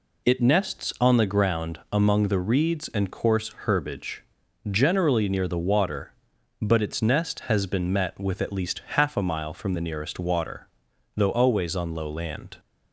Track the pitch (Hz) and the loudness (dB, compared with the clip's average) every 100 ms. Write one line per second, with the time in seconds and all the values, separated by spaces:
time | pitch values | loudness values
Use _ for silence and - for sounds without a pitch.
0 | _ _ - 127 123 170 196 - - - | _ _ 0 4 4 4 0 -10 -10 2
1 | 127 123 101 101 98 82 82 80 - 104 | 4 4 4 2 2 0 -4 -8 -2 2
2 | 104 104 101 95 92 131 165 165 - 107 | 4 4 2 0 2 0 0 -2 -4 -2
3 | 101 - 113 110 - - - 95 76 71 | -2 0 0 0 -2 -6 0 0 -2 -10
4 | - - _ _ _ _ 104 98 143 196 | -12 -14 _ _ _ _ -4 2 2 4
5 | 165 120 104 95 90 85 87 104 90 73 | 4 2 2 0 0 0 0 2 0 -4
6 | 78 _ _ _ _ _ 104 113 107 - | -10 _ _ _ _ _ 2 2 2 0
7 | 110 139 170 - - 107 98 95 87 98 | 2 2 -2 -10 0 0 2 -2 0 0
8 | 92 - 98 90 98 98 87 - - - | -2 -4 -4 -2 -2 -2 -4 -8 -4 -2
9 | 147 - 92 80 78 78 98 90 85 78 | 0 0 -2 -2 -6 -6 -4 -2 -4 -4
10 | 78 - 87 87 58 - - _ _ _ | -6 -6 -2 -2 -2 -10 -18 _ _ _
11 | _ - 101 120 127 107 87 90 85 80 | _ 0 0 4 2 2 -2 -2 -4 -4
12 | 78 78 85 71 - - _ _ _ | -4 -4 -6 -8 -12 -18 _ _ _